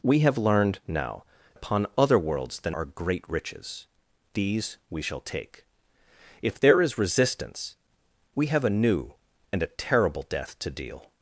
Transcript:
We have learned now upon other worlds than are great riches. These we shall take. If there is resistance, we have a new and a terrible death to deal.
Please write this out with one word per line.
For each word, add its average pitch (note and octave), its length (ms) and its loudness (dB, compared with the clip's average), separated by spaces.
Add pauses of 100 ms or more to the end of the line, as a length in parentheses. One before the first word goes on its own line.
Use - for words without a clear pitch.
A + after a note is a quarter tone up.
We C#3 160 4
have D3 180 4
learned G#2 500 2
now C2 360 -4 (300)
upon G#2 340 -4 (100)
other C3+ 220 6
worlds D2 420 -4
than - 160 -6
are D#2+ 120 -4
great E2+ 420 -4
riches. - 600 -8 (460)
These G#2 440 -2 (120)
we D#2+ 120 -6
shall - 200 -8
take. - 420 -10 (800)
If A#2 180 -4
there E3 220 8
is D#3 160 0
resistance, - 760 -2 (600)
we D3 120 0
have C#3+ 180 0
a G#2+ 60 2
new G#2 440 2 (380)
and F2+ 100 0
a E2 60 -2
terrible F#2+ 600 0
death C#2 320 -8
to - 100 -8
deal. C2+ 400 -12 (120)